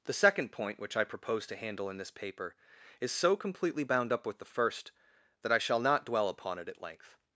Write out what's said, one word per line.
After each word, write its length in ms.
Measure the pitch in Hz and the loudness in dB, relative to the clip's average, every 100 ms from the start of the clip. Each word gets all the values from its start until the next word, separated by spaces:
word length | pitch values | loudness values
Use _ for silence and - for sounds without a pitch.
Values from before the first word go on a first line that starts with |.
The 80 | - | -6
second 380 | - 202 196 123 | 6 6 6 -4
point 280 | - 104 107 | -4 -6 -6
which 180 | 104 - | -2 0
I 60 | |
propose 420 | 107 - - 113 - | 0 -4 -2 -2 -4
to 80 | |
handle 340 | 98 110 101 98 | -8 -8 -6 -6
in 80 | 95 | -6
this 140 | 95 | -10
paper 440 | - 101 - 90 _ _ - - - | -10 -10 -8 -12 _ _ -20 -20 -6
is 120 | 123 | -4
so 240 | - 175 | 2 2
completely 480 | 202 - 185 175 151 | 2 -2 -2 -2 -2
bound 280 | 135 127 120 | 0 0 2
up 140 | 120 | 0
with 140 | 113 - | -2 -6
the 60 | |
first, 460 | - - 113 - - _ _ _ _ _ | -8 0 0 0 -14 _ _ _ _ _
that 100 | 113 | 2
I 60 | 113 | 2
shall 220 | - 117 | 4 2
not 260 | 127 143 | 4 2
dwell 240 | - 113 101 | 2 2 2
upon 300 | 85 95 90 | -2 -6 -6
it 100 | 85 | -8
at 120 | - | -10
length. 360 | 85 80 - - _ | -12 -14 -20 -20 _